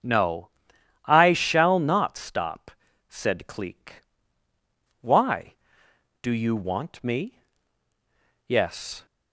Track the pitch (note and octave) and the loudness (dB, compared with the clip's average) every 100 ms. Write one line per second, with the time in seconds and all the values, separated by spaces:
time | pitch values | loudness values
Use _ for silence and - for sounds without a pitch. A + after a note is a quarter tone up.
0 | B2 A2+ F2+ E2+ F2 _ _ _ _ _ | 2 2 2 -4 -14 _ _ _ _ _
1 | - D#3 F3 E3+ - D#3+ E3+ F#3 D3 F#3+ | 4 6 6 4 0 2 4 2 0 0
2 | E3 - - F#2 E2 - - _ _ _ | -2 -8 -10 -8 -8 -10 -20 _ _ _
3 | _ - A2 F2+ - - F#2 - - - | _ -6 -4 -4 -8 -10 -10 -12 -20 -20
4 | _ _ _ _ _ _ _ _ _ _ | _ _ _ _ _ _ _ _ _ _
5 | A#2+ C#3+ C4 G#2 - _ _ _ _ _ | 2 2 2 -6 -8 _ _ _ _ _
6 | _ _ A#2+ A#2 A2+ A2+ F2+ F#2 D#3+ - | _ _ -6 -2 -2 -2 -4 -6 -6 -8
7 | B2 A#2+ G#3 _ _ _ _ _ _ _ | -6 -4 -6 _ _ _ _ _ _ _
8 | _ _ _ _ _ A#2+ F2 - - - | _ _ _ _ _ 0 0 -6 -16 -16
9 | _ _ _ | _ _ _